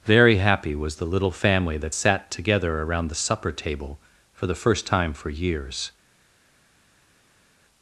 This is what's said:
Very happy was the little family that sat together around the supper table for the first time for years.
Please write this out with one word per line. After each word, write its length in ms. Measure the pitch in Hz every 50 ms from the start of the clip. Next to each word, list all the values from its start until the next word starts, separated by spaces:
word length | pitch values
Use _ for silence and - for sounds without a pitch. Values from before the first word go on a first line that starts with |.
| _
Very 320 | 107 107 117 120 117 110
happy 360 | 95 98 104 98 - - 78 73
was 220 | 73 76 78 78
the 100 | - 90
little 240 | 82 90 98 95 92
family 480 | 87 - - 104 95 95 92 85 76
that 180 | 76 73 80 -
sat 380 | - - 104 98 95 - _
together 520 | - - 85 110 104 101 87 85 80 78 80
around 260 | 80 85 85 85 80
the 100 | 76 -
supper 320 | - - 117 - - 90
table 480 | 76 - - 82 73 69 71 69 73 - _ _ _ _ _ _ _
for 140 | - 101
the 80 | 87 87
first 320 | - - 120 104 - -
time 260 | - 107 92 87 82 76
for 160 | - - 78
years. 640 | 78 78 90 90 82 76 67 67 - - - - _ _ _ _ _ _ _ _ _ _ _ _ _ _ _ _ _ _ _ _ _ _ _ _ _ _ _ _ _ _ _ _ _ _ _ _ _ _